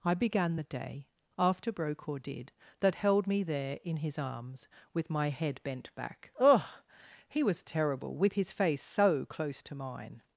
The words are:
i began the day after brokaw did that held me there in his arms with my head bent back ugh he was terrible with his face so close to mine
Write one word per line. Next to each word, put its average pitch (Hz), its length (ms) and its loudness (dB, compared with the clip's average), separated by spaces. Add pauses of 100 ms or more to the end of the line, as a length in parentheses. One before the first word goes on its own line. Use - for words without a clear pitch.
i 175 120 4
began 180 420 2
the 156 80 -4
day - 440 -8 (300)
after 185 340 2
brokaw 151 460 -4
did 131 340 -10 (280)
that 190 160 4
held 202 320 4
me 202 160 2
there 139 400 -4
in 165 140 -2
his 147 200 -2
arms 127 500 -8 (260)
with 165 160 -2
my 151 200 2
head 143 340 -4
bent 131 320 -8
back - 440 -10
ugh 247 280 8 (600)
he 294 160 -2
was 190 180 0
terrible 139 540 -2
with 196 180 2
his 190 180 -2
face 165 300 0
so 165 440 2
close 147 380 -6
to - 120 -12
mine 123 460 -10 (140)